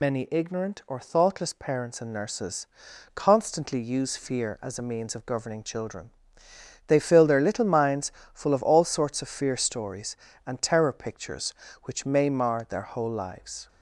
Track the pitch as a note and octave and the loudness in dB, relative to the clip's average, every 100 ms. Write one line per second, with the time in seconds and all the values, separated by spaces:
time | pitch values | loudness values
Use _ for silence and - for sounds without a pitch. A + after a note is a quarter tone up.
0 | C#3+ C3+ B2 D#3+ E3 F3+ F#3+ G#3 - C3 | 0 -2 -2 -2 -2 -4 -4 -8 -10 -12
1 | - E3 F#3 - E3+ - - B2+ A#2+ - | -2 4 4 2 -8 -6 -6 -4 -6 -10
2 | A#2 G#2+ G#2 - F#2 - - _ - - | -8 -6 -8 -6 -8 -8 -12 _ -20 -20
3 | - - - A3 - - C#3+ C3 A#2 C3 | -18 0 6 6 4 -8 -6 -6 -2 -2
4 | C3+ - - B2+ A2+ - C3 B2 A#2+ A2+ | -2 -6 -6 -4 -4 -6 -10 -8 -6 -6
5 | A2+ A#2 - A#2 A2 A2 - A#2 A2 F2+ | -6 -10 -6 -6 -4 -10 -8 -6 -8 -10
6 | B2 _ _ - - - - - - D3+ | -16 _ _ -20 -20 -20 -20 -20 2 2
7 | - E3+ D#3 C#3 D#3 G#3+ G#3+ D#3+ C#3+ C#3 | 8 8 8 6 4 2 4 4 4 0
8 | - - - - D3 C3+ - D#3+ E3+ - | -6 -12 -20 -6 -2 0 6 6 6 0
9 | D3 - C#3 - C#3 B2+ - B2 G#2 F#2+ | -2 -4 -10 -4 -2 -2 -4 -4 -8 -8
10 | G#2+ - - - - C3 - E3 D3+ - | -12 -14 -20 -18 -12 -6 2 4 2 0
11 | - - - D2 - - - - - - | -10 -10 -12 -8 -8 -10 -20 -14 -10 -8
12 | C#3 C#3+ C#3+ C3+ B2 A#2 A2+ F#2+ G2 B2 | 0 2 2 0 -2 -2 -4 -8 -6 -6
13 | A#2 A2 F#2 - - - - _ | -4 -4 -8 -12 -16 -18 -18 _